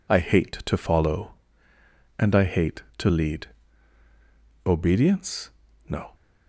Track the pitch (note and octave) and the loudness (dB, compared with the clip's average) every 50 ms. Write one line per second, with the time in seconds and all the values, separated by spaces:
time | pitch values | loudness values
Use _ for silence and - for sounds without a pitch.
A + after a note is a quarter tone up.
0 | _ - - F#2 E2+ - - F#2+ - - - - - - - F#2 - - E2 D#2+ | _ 2 0 2 2 4 2 2 2 0 -12 -12 -4 -4 -4 -2 0 0 0 0
1 | D#2+ D#2 D#2 F#2 G#2 - - _ _ _ _ _ _ _ _ _ _ _ _ _ | 0 0 -2 -4 -8 -14 -18 _ _ _ _ _ _ _ _ _ _ _ _ _
2 | _ _ _ - A2+ G#2 G2 G2 G2 F2 - F#2 E2 D#2 - - - - _ - | _ _ _ -2 0 2 4 2 2 2 0 -2 -2 -2 -4 -10 -20 -20 _ -2
3 | - G#2 F2 D#2+ D#2+ D#2 D#2 - - - - _ _ _ _ _ _ _ _ _ | 0 0 2 2 0 -2 -4 -8 -12 -18 -20 _ _ _ _ _ _ _ _ _
4 | _ _ _ _ _ _ _ _ _ _ _ _ _ F#2+ F2 D#2+ E2 E2+ F2+ G#2 | _ _ _ _ _ _ _ _ _ _ _ _ _ 0 0 2 2 0 2 4
5 | C3+ F3+ G3+ F3+ - - - - - - _ _ _ _ _ _ _ - - - | 4 2 2 0 -4 -12 -14 -14 -14 -18 _ _ _ _ _ _ _ -10 -10 -10
6 | - - - _ _ _ _ _ _ | -10 -16 -20 _ _ _ _ _ _